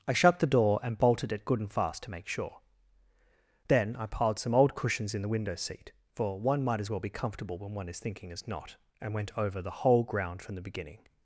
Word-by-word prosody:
I 130 - +2
shut 175 +6 +7
the 165 - +4
door 110 -6 +5
and 115 -3 -4
bolted 120 -2 +4
it 105 -1 -4
good 130 -3 +2
and 105 -2 -6
fast - - -2
to - - -11
make - - -11
sure. - - -5 1.1
Then 110 +3 +4
I 110 - -6
piled 110 0 0
some 120 0 -1
old 135 +1 +7
cushions 115 -3 -1
in 105 - -3
the 100 - -4
window 110 -4 -2
seat - - -7 0.2
for 95 -2 -2
one 135 +5 +2
might 120 -3 0
as 105 0 -5
well 110 -4 -2
be 100 - -5
comfortable 100 -3 -6
when 100 +2 -10
one 100 -4 -7
is 85 0 -8
thinking 95 -5 -8
as 85 - -10
not - - -8 0.2
and 110 - -6
went 105 -1 -5
over 100 -3 -2
the - - -7
whole 120 -2 +5
ground 95 -5 -4
from 105 -2 -10
the 90 - -9
beginning. 90 -5 -10
105 Hz, 240 wpm, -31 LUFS, 100-120 Hz, 1.1 s, shut